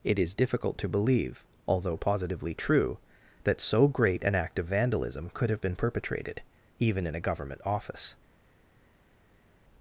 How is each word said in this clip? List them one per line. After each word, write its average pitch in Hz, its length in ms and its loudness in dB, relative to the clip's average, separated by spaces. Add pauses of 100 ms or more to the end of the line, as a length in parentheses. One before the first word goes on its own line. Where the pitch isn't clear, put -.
It 107 140 2
is 90 160 0
difficult - 460 0
to 98 100 -2
believe, 101 560 0 (220)
although 90 300 0
positively 87 580 -2
true, 92 440 2 (440)
that - 160 0
so 127 280 6
great 104 360 2
an 98 120 2
act 87 220 -2
of 87 80 -2
vandalism 87 680 0
could 110 160 0
have 107 100 0
been 90 160 -2
perpetrated, - 680 -4 (360)
even 98 280 2
in 78 100 -4
a 85 100 -6
Government 73 400 -4
office. - 500 -4 (1600)